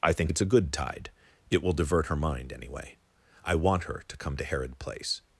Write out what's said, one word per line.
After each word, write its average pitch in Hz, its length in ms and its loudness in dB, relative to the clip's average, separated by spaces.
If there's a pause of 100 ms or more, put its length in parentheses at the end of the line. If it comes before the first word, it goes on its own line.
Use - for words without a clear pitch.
"I 80 100 4
think 82 200 2
it's - 120 0
a 101 40 6
good 95 260 4
tide. - 400 -6 (380)
It - 140 2
will 90 100 2
divert 80 340 2
her 80 100 -2
mind, 71 360 -2
anyway. - 460 -12 (460)
I 85 120 2
want 87 280 4
her - 240 -8
to - 100 -14
come 69 180 -4
to - 80 -6
Harrod 64 340 -4
Place." - 440 -8 (180)